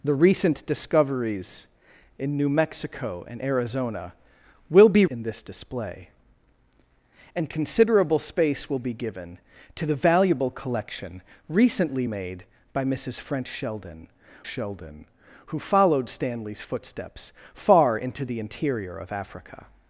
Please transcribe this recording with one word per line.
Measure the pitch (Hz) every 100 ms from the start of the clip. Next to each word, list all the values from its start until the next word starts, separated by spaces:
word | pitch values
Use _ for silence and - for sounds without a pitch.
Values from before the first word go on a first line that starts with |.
The | 139
recent | 139 175 196 180 143
discoveries | - 147 - 160 139 135 113 101 90 - - _ _ _ _ -
in | 139
New | 143 143
Mexico | 147 156 - 147 - 117 90 -
and | 117
Arizona | 131 131 120 127 123 101 90 - _ _ _ _ _
will | 175 214
be | 208 185
in | 120
this | 113 -
display, | - - - 127 101 90 90 _ _ _ _ _ _ _ _ _ _ _ -
and | 180 160
considerable | 156 147 - 220 214 165 156
space | - - 160 135 -
will | 139
be | 123
given | 117 117 95 85 90 _ - -
to | - 151
the | 143
valuable | 170 175 190 139 131
collection | - 131 117 - - 90 92 _ - -
recently | 165 247 - 170 131
made | 123 104 90 92 - _ _
by | 139
Missus | 135 131 - -
French | - 139 123
Sheldon | - 127 110 95 80 82 _ _ -
Sheldon, | - - 104 95 82 76 - _ _ - -
who | 156
followed | - 196 196 143 120
Stanley's | - 131 120 107 107
footsteps | - 127 - - 90 - - _ -
far | - - 180 139 110
into | 127 -
the | 127 113
interior | 110 - 151 120 92 90
of | 90
Africa. | 101 95 - - - - _